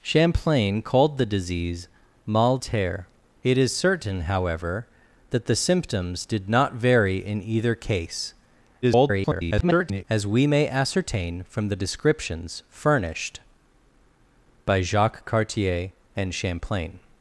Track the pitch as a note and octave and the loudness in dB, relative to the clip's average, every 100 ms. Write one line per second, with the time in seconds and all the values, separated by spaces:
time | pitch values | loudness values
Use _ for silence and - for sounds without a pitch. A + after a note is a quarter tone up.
0 | - D3+ E3+ E3 - C#3+ G2+ G#2 - B2+ | 0 2 4 2 2 2 2 0 2 4
1 | D3+ C#3 A2+ G2+ F2 F2 E2+ E2+ - _ | 4 2 -2 -2 -2 -4 -4 -6 -12 _
2 | _ _ - G#2+ A#2+ C3 - A2 F#2 F2+ | _ _ -2 2 2 2 -2 -2 -2 -4
3 | F2+ _ _ _ B2+ B2+ B2+ - F#3 F#3 | -10 _ _ _ 0 2 2 2 0 0
4 | G#2 F#2+ D#2+ G2 F2+ D#2+ E2+ G2 - _ | -4 -4 -2 0 0 -2 -4 -6 -8 _
5 | _ _ _ B2 - A#2 - F3+ - G2+ | _ _ _ -4 0 0 2 0 0 -4
6 | F2 F#2 - A2 F#2+ A#2+ C#3 B2 B2 B2 | -4 -6 -4 -4 0 2 2 0 4 4
7 | G2 F#2+ F#2 G#2 G2 A2+ A#2+ A2 - G2 | 4 0 -4 -6 -2 0 0 -2 -2 -4
8 | E2 - - _ _ _ _ _ B2 A#2 | -4 -10 -10 _ _ _ _ _ 4 4
9 | C#3 G2 G2 F2 E2+ G#2 F3+ E3+ E3+ G2 | 4 2 0 -2 0 0 2 2 0 -6
10 | - A2 G2+ A2+ D3 D3 D3+ C3 C3+ F#3+ | -2 -2 2 2 4 2 2 0 0 -2
11 | F3+ G#2 E2+ F2 F2+ - G#2 F#2+ G2 - | -2 -4 -4 -6 -8 -4 -2 -2 -4 0
12 | D3+ D3+ - E2 E2+ - _ - D3+ C#3+ | 0 0 -4 -8 -10 -14 _ -4 2 2
13 | E2 E2 - - _ _ _ _ _ _ | 0 -6 -10 -12 _ _ _ _ _ _
14 | _ _ _ _ _ _ - F#2+ F2+ G#2 | _ _ _ _ _ _ 0 0 2 2
15 | A2 - - A2 G#2+ - F#2+ F2 F2+ _ | 2 -2 -2 -2 0 -2 0 0 -4 _
16 | _ - F#2+ - F#2+ E2+ - G2+ E2 F2+ | _ -6 -4 -4 -4 -4 -4 -4 -6 -12
17 | _ _ | _ _